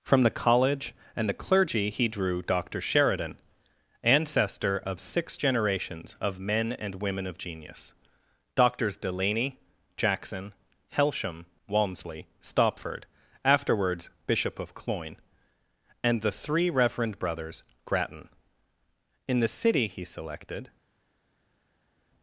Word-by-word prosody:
From 130 -2 +5
the 115 - +5
college 130 +4 +3 0.2
and 110 -3 0
the - - +2
clergy 155 - +2
he 115 +3 +1
drew 95 -5 -2
Doctor 90 0 -2
Sheridan, - - +2 0.7
ancestor 115 -8 +3
of 95 -2 -4
six 165 - 0
generations 100 - 0
of 95 -2 -2
men 110 +4 0
and 100 -5 -7
women 95 -2 -2
of 90 -2 -8
genius! 80 -4 -10 0.6
Doctors 125 -4 +3
Delaney, 105 +8 -1 0.4
Jackson, 95 +2 -1 0.4
Helsham, 95 - 0 0.2
Walmsley, 95 -6 -1
Stopford - - 0 0.4
(afterwards 105 -11 +3 0.2
Bishop - - +1
of - - -8
Cloyne), - - -6 0.9
and 120 -2 +3
the 105 -1 +1
three 165 - 0
reverend 120 - +1
brothers 80 -2 -4 0.2
Grattan. - - -2 1.0
In 125 -1 +2
the 115 - +4
city 135 - +4
he 95 -3 -8
selected 80 -3 -7
105 Hz, 110 wpm, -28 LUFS, 95-125 Hz, 1.0 s, From